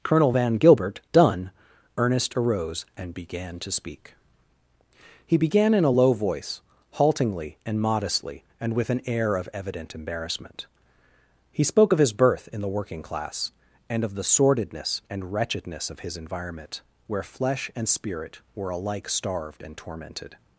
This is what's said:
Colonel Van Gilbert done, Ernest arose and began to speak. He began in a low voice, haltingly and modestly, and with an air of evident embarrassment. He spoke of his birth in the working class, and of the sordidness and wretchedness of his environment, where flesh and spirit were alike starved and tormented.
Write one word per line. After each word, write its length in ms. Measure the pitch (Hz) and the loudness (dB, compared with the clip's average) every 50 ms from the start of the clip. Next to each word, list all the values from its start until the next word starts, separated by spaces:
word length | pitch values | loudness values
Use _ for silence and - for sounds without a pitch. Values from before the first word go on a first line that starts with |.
| _ | _
Colonel 300 | - 156 160 156 131 | 2 4 4 6 4
Van 240 | 120 127 123 120 113 | 4 2 2 2 2
Gilbert 460 | 107 151 165 151 113 92 98 104 - _ _ | 8 10 10 10 8 6 -4 -6 -8 _ _
done, 400 | - 165 170 120 92 90 92 95 _ _ _ _ _ _ _ _ _ | 6 6 8 8 4 0 -6 -10 _ _ _ _ _ _ _ _ _
Ernest 400 | - 120 123 127 127 - - - | 0 2 2 2 0 -2 -2 -2
arose 480 | 127 120 120 110 95 82 80 82 - - _ _ | -2 0 0 0 0 -2 -4 -6 -10 -12 _ _
and 180 | - 95 90 82 | -12 -10 -10 -10
began 460 | 92 87 - 90 87 92 90 87 87 | -12 -10 -8 -8 -8 -8 -8 -10 -10
to 120 | - 98 | -8 -8
speak. 440 | 90 - - 82 76 _ _ - _ _ _ _ _ _ _ _ _ _ _ _ _ _ _ _ _ _ - - - _ _ | -8 -8 -8 -12 -14 _ _ -20 _ _ _ _ _ _ _ _ _ _ _ _ _ _ _ _ _ _ -20 -20 -20 _ _
He 120 | _ 170 | _ 2
began 360 | 156 160 151 196 208 214 214 220 | 2 2 4 4 4 4 6 4
in 100 | 202 165 | 4 4
a 80 | 139 | 4
low 240 | 123 123 127 131 123 | 6 6 6 4 4
voice, 480 | 101 107 95 82 71 - - - - _ _ _ _ _ _ | 2 0 -2 -2 -4 -8 -12 -14 -14 _ _ _ _ _ _
haltingly 680 | - - 139 151 156 - 135 110 95 85 78 78 - _ _ | 0 2 4 4 4 2 0 -2 -2 -4 -8 -10 -12 _ _
and 160 | 113 107 110 | -4 -2 0
modestly, 640 | 107 110 110 107 98 90 - - - 71 71 71 _ _ _ _ | 0 0 0 0 -2 -2 -4 -4 -6 -8 -12 -12 _ _ _ _
and 140 | 120 113 113 | -6 -2 -2
with 160 | 120 113 - | -2 0 0
an 120 | 123 127 - | -2 -4 -2
air 300 | - 117 117 113 107 101 | -4 -2 -2 0 0 0
of 140 | 92 90 - - | -2 -4 -6 -10
evident 420 | 101 90 98 90 85 80 - - | -8 -8 -8 -8 -8 -10 -10 -12
embarrassment. 720 | 82 78 82 85 82 82 80 - - - - - - - _ _ _ _ _ _ _ _ _ _ _ _ _ _ _ _ _ | -10 -8 -8 -6 -6 -6 -8 -8 -10 -10 -16 -16 -18 -20 _ _ _ _ _ _ _ _ _ _ _ _ _ _ _ _ _
He 120 | _ - 147 | _ 0 0
spoke 300 | - - 214 214 - | 2 6 6 6 6
of 80 | 180 151 | 6 4
his 140 | 151 120 104 | 4 2 4
birth 360 | - 127 127 92 - - - - | 4 4 4 4 2 -6 -10 -8
in 80 | 110 | -6
the 80 | 101 98 | -4 -4
working 340 | 95 104 101 - 92 78 78 | -4 -4 -6 -6 -10 -12 -8
class, 500 | - - 76 76 - - - - - _ _ _ _ _ _ _ _ | -8 -8 -6 -6 -8 -8 -8 -10 -10 _ _ _ _ _ _ _ _
and 140 | 117 113 110 | -2 -2 -2
of 120 | 104 98 | -2 -4
the 80 | 98 92 | -4 0
sordidness 760 | - - 131 139 135 139 123 101 87 - 78 - - - - _ _ | 0 2 4 4 4 4 2 -2 -6 -8 -10 -8 -8 -8 -8 _ _
and 220 | 101 98 92 90 | -8 -8 -8 -6
wretchedness 580 | 98 104 117 - - 95 - 90 82 69 - - | -4 -4 -2 -2 -4 -8 -8 -10 -10 -10 -10 -10
of 120 | 78 - | -10 -10
his 160 | - 92 87 | -10 -10 -10
environment, 640 | 85 80 90 92 87 87 87 85 80 76 - - - _ _ _ _ _ | -10 -10 -8 -8 -8 -8 -8 -10 -12 -12 -14 -16 -16 _ _ _ _ _
where 160 | - 107 98 95 | -6 -6 -6 -6
flesh 480 | - - - 131 131 139 131 - - _ | -8 -6 -2 -2 -2 -2 -2 -6 -10 _
and 120 | 120 113 | -6 -4
spirit 540 | - - - - 107 90 80 80 71 - - _ _ _ | -4 -4 -4 -4 -8 -6 -6 -8 -12 -14 -20 _ _ _
were 160 | 107 98 92 | -8 -6 -6
alike 380 | 90 87 95 104 104 101 - - | -6 -4 -4 -6 -6 -6 -8 -8
starved 540 | - - - 104 92 87 78 76 76 _ - | -8 -6 -4 -4 -4 -4 -6 -8 -12 _ -16
and 140 | 80 78 | -14 -14
tormented. 580 | - - 90 80 80 78 - - - - - - _ _ _ _ | -14 -12 -12 -12 -12 -12 -14 -14 -14 -16 -16 -18 _ _ _ _